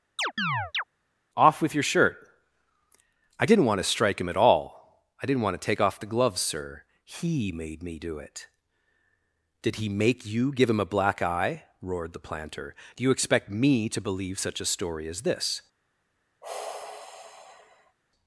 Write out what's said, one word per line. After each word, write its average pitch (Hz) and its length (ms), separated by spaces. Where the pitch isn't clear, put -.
Off 147 280
with 139 100
your 143 100
shirt!" - 460
"I 123 80
didn't 202 180
want 104 140
to 85 60
strike 101 360
him 87 80
at 85 80
all. 92 680
I - 20
didn't 131 160
want 95 180
to - 60
take 107 160
off 98 180
the 110 60
gloves, 110 380
sir. 73 400
He 147 460
made 80 320
me 85 160
do 80 200
it." - 300
"Did 110 140
he 110 120
make 107 380
you 120 260
give 123 160
him 107 120
a 98 40
black 98 380
eye?" 92 420
roared 87 340
the - 120
planter. 76 480
"Do 120 80
you 131 80
expect - 360
me 113 420
to - 100
believe 95 400
such - 200
a 90 60
story 80 400
as 87 160
this?" - 400